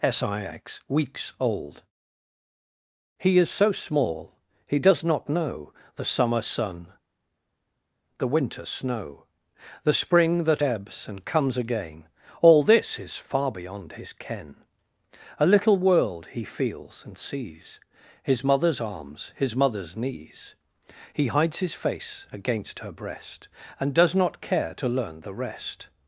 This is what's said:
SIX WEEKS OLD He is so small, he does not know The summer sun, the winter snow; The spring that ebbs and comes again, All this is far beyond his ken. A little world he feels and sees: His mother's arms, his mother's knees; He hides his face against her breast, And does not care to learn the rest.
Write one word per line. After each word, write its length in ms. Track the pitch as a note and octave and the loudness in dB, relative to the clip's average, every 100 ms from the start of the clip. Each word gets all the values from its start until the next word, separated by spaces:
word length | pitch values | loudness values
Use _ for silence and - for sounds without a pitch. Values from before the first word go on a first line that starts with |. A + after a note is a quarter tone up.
SIX 760 | C#3+ - A2 G#2 F#2 D#2+ - - _ | 0 0 -4 -4 -6 -10 -16 -20 _
WEEKS 460 | C#3+ C3+ - - _ | -2 -2 -8 -14 _
OLD 440 | B2+ G2 D2 - _ _ _ _ _ _ _ _ _ _ _ _ _ _ | -2 -2 -6 -16 _ _ _ _ _ _ _ _ _ _ _ _ _ _
He 180 | F#3 F3+ | 4 4
is 140 | E3+ | 2
so 200 | - G#3+ | 2 2
small, 680 | - - D3+ G#2+ D#2+ D#2+ _ _ _ | 2 -2 0 0 -2 -10 _ _ _
he 140 | _ D3 | _ 4
does 240 | C3 - | 4 4
not 260 | E3 D#3 - | 2 -2 0
know 440 | E3 D3 D2+ D2 _ - | -2 -2 -6 -12 _ -20
The 100 | - | -8
summer 360 | - - A#2+ A#2 | -4 2 2 2
sun, 460 | - - G#2 F2 F2 _ _ _ _ _ _ _ _ _ _ _ _ _ | -2 -4 -4 -6 -16 _ _ _ _ _ _ _ _ _ _ _ _ _
the 100 | B2+ | 0
winter 380 | D3+ C3+ - | 0 0 -6
snow; 600 | E2+ - B2+ A#2+ D#2 C#2+ _ _ _ _ - - | -10 -8 -6 -6 -8 -14 _ _ _ _ -20 -2
The 100 | D3+ | 0
spring 520 | C#3 - F3 E3 E3+ | 0 4 4 4 2
that 180 | D#3 D3+ | 2 2
ebbs 480 | C#3+ A2 G2 - - | 2 0 -6 -14 -12
and 160 | G2 | -12
comes 340 | - D#3+ C#3 B2+ | 0 2 2 0
again, 500 | A2+ A2+ E2 D#2 - _ - - | -2 -4 -4 -12 -20 _ -20 6
All 220 | E3+ D3+ | 8 8
this 380 | D3 A3 - - | 8 4 4 -10
is 160 | F2+ - | -10 -12
far 340 | - C#3 C#3 | -4 -2 -2
beyond 440 | F#2+ F2+ G2+ E2 | -4 -10 -10 -10
his 180 | - G2 | -14 -14
ken. 460 | - - A2 D2+ C#2 _ _ _ _ _ - - - | -14 -10 -10 -10 -18 _ _ _ _ _ -20 -20 2
A 80 | D#3+ | 6
little 280 | G3+ A3 F#3+ | 6 6 4
world 520 | F#3 F3 A2+ E2+ - | 6 4 4 -4 -8
he 100 | A#2+ | -8
feels 600 | G#2 - B2+ D#2 D2 - | -8 -2 -2 -2 -12 -16
and 140 | - F#2 | -16 -14
sees: 640 | - C#3 G#2 D#2+ - - _ _ - _ | -10 -8 -8 -12 -20 -20 _ _ -20 _
His 220 | - B2+ | 0 0
mother's 360 | C3+ C#3 E3+ C#3 | 4 2 2 0
arms, 520 | A2 F2 C#2+ D2+ - | -6 -6 -12 -14 -18
his 220 | - C3+ A#2 | -4 -2 2
mother's 400 | C3+ G#2+ E2+ G2 | 0 0 -8 -6
knees; 580 | B2+ D#2+ D#2+ - - _ _ _ - - - | -6 -6 -14 -20 -20 _ _ _ -20 -20 -10
He 140 | - C3+ | -2 0
hides 320 | C#3+ E3 - | 2 0 -2
his 120 | F3+ | -6
face 540 | - D3 F#2+ - - - | -2 -4 -4 -10 -16 -14
against 480 | G#2 G2 A2 - - | -6 -2 -2 -4 -12
her 100 | G#2 | -12
breast, 580 | E2+ G#2 E2 - - - - - - | -10 -10 -10 -14 -20 -20 -20 -20 -4
And 160 | C#3+ | 0
does 220 | C3+ E3+ F#3 | 4 4 4
not 240 | F3+ - | 0 -2
care 340 | - F3 - | -2 0 0
to 140 | - B2+ | -4 -2
learn 320 | B2+ G2 D#2+ | -2 -4 -8
the 140 | G2+ | -12
rest. 560 | G2+ B2 - - - - _ | -8 -8 -8 -14 -14 -20 _